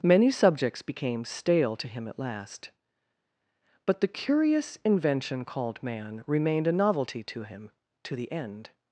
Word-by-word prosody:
Many 185 +9 +8
subjects 170 - +3
became 120 -5 -5
stale 155 -6 +2
to 130 - -6
him 115 -1 -9
at 110 - -12
last; 115 -7 -8 1.1
but 190 0 +1
the 200 - +4
curious 300 - +1
invention 145 -10 +1
called 120 -3 -6
man 110 -2 -8
remained 155 +2 +1
a - - +5
novelty 170 - +1
to 115 - -9
him 105 0 -15 0.3
to 140 - -6
the 120 -3 -7
end. 110 -10 -8
135 Hz, 150 wpm, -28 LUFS, 115-180 Hz, 1.1 s, Many